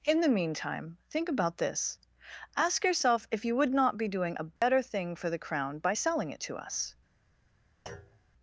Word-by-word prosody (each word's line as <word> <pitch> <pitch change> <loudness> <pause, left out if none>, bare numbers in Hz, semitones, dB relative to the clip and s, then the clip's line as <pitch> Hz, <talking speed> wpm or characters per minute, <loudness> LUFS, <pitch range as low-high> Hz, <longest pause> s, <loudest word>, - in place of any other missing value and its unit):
In 310 +3 +4
the 325 - +5
meantime, 165 - -1
think 325 +3 -1
about 170 - 0
this; - - -1 0.6
ask 345 +5 +3
yourself 250 - +4
if 225 0 -3
you 235 0 +1
would 285 0 +4
not 260 -5 +4
be 225 0 -1
doing 180 -4 -2
a 155 - -4
better 240 +11 +3
thing 195 -9 -5
for 170 - -3
the 170 0 -3
Crown 145 -2 -4
by 180 +5 +1
selling 330 +9 0
it - - -12
to - - -5
us." - - -4
225 Hz, 180 wpm, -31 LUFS, 170-275 Hz, 0.6 s, the